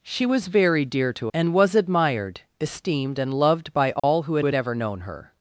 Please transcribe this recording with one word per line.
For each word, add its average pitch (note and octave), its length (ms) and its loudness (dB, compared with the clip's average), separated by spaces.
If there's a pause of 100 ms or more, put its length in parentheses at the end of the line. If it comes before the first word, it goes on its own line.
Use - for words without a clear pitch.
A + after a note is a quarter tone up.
She - 220 -4
was B3 220 0
very F3 360 2
dear C3 300 -2
to A2 220 -6
and E3 180 2
was F#3+ 220 4
admired, D#3+ 640 0 (220)
esteemed C#3 560 -4
and C3+ 160 -4
loved D#3 400 2
by C3+ 180 2
all D3+ 300 2
who D#3 140 -2
had D3 100 0
had C#3 100 0
ever B2 200 -2
known G#2+ 260 -4
her. F2+ 300 -12 (100)